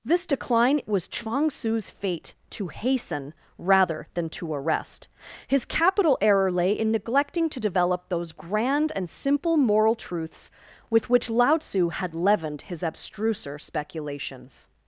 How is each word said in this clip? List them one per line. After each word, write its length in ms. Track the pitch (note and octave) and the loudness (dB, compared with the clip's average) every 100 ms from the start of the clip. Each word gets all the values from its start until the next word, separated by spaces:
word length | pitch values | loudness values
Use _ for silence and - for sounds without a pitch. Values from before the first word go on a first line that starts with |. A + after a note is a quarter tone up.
This 220 | A3+ F4+ | 0 0
decline 560 | - D4 - A#3 B3 D4 - | 0 -4 0 2 4 2 0
was 220 | G3+ - | -2 -2
Chuang 400 | - A3 B3 D#4 | -8 -4 0 0
Tzu's 420 | - A3+ A3+ - | 0 -2 -2 -4
fate 420 | - G3 E3+ - - _ | -4 -4 -4 -8 -18 _
to 180 | - F3+ | -6 -6
hasten 640 | - A#3 C4+ - D3 C#3 - _ - | -4 0 0 0 -6 -6 -14 _ -6
rather 480 | F3 F#3+ F3+ D#3 C#3+ | 2 4 4 0 -6
than 140 | - E3 | -6 -4
to 220 | - D#3+ | -6 -4
arrest. 540 | D3 C#3+ D3 - - - _ - - - | -2 0 -2 -2 -6 -8 _ -18 -18 0
His 180 | C4+ | 0
capital 520 | - - E4+ F#4+ E4+ C4 | 0 0 2 4 2 4
error 300 | G#3+ G3 F#3+ | 4 4 2
lay 200 | F3 F3+ | 2 0
in 200 | G3+ A3 | 2 0
neglecting 580 | A3 - C4 D4 E4+ E4 | 0 0 -2 0 -2 -2
to 80 | B3+ | -2
develop 500 | G#3 F3 F3+ F3+ _ | -2 2 2 0 _
those 240 | E3+ E3+ | -4 -4
grand 640 | - E3+ G#3+ B3 C#4+ D#4 | -10 -4 -2 0 0 0
and 140 | - F3+ | -2 -4
simple 480 | - C#4 C#4+ E4 E4 | -2 0 2 2 2
moral 380 | B3 G#3+ A3 | 4 4 4
truths 560 | A3 - E3+ D#3+ - - _ - - _ | 2 -4 -6 -6 -8 -12 _ -20 -20 _
with 180 | A3+ - | 0 4
which 200 | A#3+ A#3+ | 2 4
Lao 280 | A3+ B3 D#4 | 2 4 2
Tzu 320 | - G3 E3+ | 0 0 0
had 260 | D#3+ F#3 | 0 -6
leavened 480 | E3 F#3 G#3 D#3+ D3 | 0 2 2 0 -6
his 200 | - E3+ | -6 -4
abstruser 800 | E3 - - - A3 G#3+ D3 D3 | -4 -4 -10 -2 -2 -2 -6 -6
speculations. 1080 | - D#3 D3 D#3+ D3 C#3+ - B2+ B2+ - - _ | -4 -4 -4 -6 -6 -6 -8 -10 -10 -10 -10 _